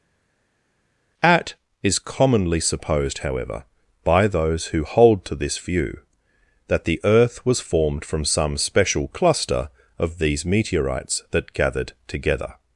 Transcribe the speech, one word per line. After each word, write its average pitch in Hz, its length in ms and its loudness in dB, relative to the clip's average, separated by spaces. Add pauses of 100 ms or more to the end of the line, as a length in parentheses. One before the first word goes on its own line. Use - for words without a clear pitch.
(1200)
At 170 320 4 (280)
is 98 160 2
commonly 98 600 2
supposed, 73 580 -2
however, 62 460 -6 (400)
by 90 220 4
those 80 400 -2
who 78 180 -2
hold 113 420 6
to - 80 -8
this 69 240 -6
view, 85 420 -4 (680)
that 87 160 -2
the 82 200 -2
earth 113 400 2
was 127 160 0
formed 76 440 -2
from 78 200 -4
some 73 320 -2
special 80 520 -2
cluster 71 600 -2 (280)
of 85 200 -4
these 76 260 -2
meteorites 87 840 -2
that - 240 -4
gathered 67 380 -2 (140)
together. 71 500 -4 (180)